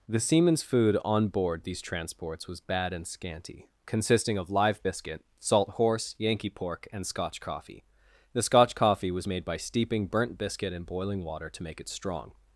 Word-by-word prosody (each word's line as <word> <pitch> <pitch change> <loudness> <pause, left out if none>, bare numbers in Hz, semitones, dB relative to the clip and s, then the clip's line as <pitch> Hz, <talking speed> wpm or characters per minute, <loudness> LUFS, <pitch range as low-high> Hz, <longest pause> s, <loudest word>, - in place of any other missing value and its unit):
The 115 +1 0
seamen's 160 +6 +5
food 115 -5 +4
on 105 0 +3
board 90 -4 -1
these 90 0 -6
transports 80 -1 -7
was 90 -1 -10
bad 90 -1 -2
and 85 -1 -7
scanty, 90 -2 -11 0.2
consisting 110 -1 +3
of 95 -1 -6
live 105 +1 +3
biscuit, 95 -4 -5 0.2
salt 100 -2 +4
horse, 115 +1 +1
Yankee 110 -1 0
pork, 90 -3 -8
and 95 -4 -7
Scotch 90 - -4
coffee. - - -10 0.5
The - - 0
Scotch 120 0 +7
coffee 100 -4 +3
was 90 +2 -4
made 90 -3 -3
by - - -4
steeping 115 -3 -1
burnt 110 +7 0
biscuit 100 -2 -4
in 85 -1 -8
boiling 95 +2 -5
water 80 0 -8
to 90 - -12
make 80 -3 -11
it - - -10
strong. - - -7
100 Hz, 180 wpm, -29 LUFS, 90-110 Hz, 0.5 s, Scotch